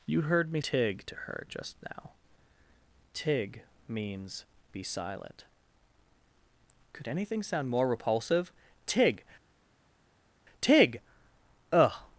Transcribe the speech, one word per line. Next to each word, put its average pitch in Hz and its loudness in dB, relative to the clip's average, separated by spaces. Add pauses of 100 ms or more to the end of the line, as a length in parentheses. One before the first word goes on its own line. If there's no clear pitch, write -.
You 160 2
heard 160 0
me 156 -2
Tig 113 -2
to - -14 (120)
her - -10
just - -12 (200)
now. - -18 (1000)
Tig 110 -2 (260)
means 101 -6 (300)
'be 95 -8
silent.' - -8 (1500)
Could - -14
anything 202 -4
sound 147 -4
more 123 2
repulsive? 120 0 (340)
Tig! 190 2 (1400)
Tig! 196 6 (720)
Ugh! 156 8 (260)